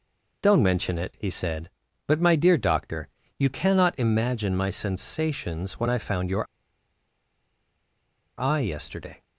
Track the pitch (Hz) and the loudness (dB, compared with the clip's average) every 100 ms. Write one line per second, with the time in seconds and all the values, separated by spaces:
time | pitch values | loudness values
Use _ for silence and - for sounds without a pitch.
0 | _ _ _ _ 202 196 98 90 - 87 | _ _ _ _ 4 6 4 2 0 -4
1 | 92 _ 101 - 87 78 82 _ _ _ | -6 _ -4 -2 -2 -4 -8 _ _ _
2 | - 156 175 165 170 160 95 78 - 80 | -2 2 2 4 4 4 2 0 -2 -8
3 | 78 _ _ _ 135 - 190 190 180 - | -8 _ _ _ -2 0 2 4 2 2
4 | 117 107 120 123 101 92 95 98 101 92 | 0 2 0 -2 0 0 0 0 -2 -4
5 | - - 160 143 87 82 95 - 120 123 | -4 -2 -2 -2 -6 -4 -6 -2 -2 -2
6 | - 95 92 95 - _ _ _ _ _ | -2 -4 -2 -2 -4 _ _ _ _ _
7 | _ _ _ _ _ _ _ _ _ _ | _ _ _ _ _ _ _ _ _ _
8 | _ _ _ - 131 151 110 76 - 85 | _ _ _ -4 -2 0 -2 -4 -6 -8
9 | - - _ | -10 -18 _